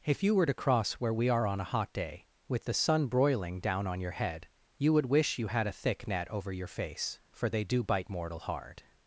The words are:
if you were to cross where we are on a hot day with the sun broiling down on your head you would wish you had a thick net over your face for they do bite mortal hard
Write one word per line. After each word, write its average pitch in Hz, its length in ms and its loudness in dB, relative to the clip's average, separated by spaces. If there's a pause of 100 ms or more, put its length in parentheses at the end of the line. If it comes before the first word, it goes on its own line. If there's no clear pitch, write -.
if - 200 0
you 202 100 4
were 185 140 4
to 135 80 0
cross 120 380 2
where 113 200 0
we 117 160 2
are 120 160 4
on 101 140 0
a 98 40 -2
hot 107 300 -2
day 80 320 -6 (220)
with 127 160 -2
the 120 100 -2
sun 156 320 2
broiling 117 540 0
down 98 260 0
on 92 160 -2
your 90 100 -4
head 87 360 -4 (300)
you 151 160 2
would 151 140 4
wish 147 300 2
you 110 120 -2
had 110 180 0
a 98 60 -4
thick - 340 -4
net 90 240 -2
over 98 220 -6
your 92 160 -6
face - 520 -8 (120)
for - 180 -2
they 107 140 -2
do 123 180 0
bite 98 260 -2
mortal 85 300 -6
hard - 460 -8 (240)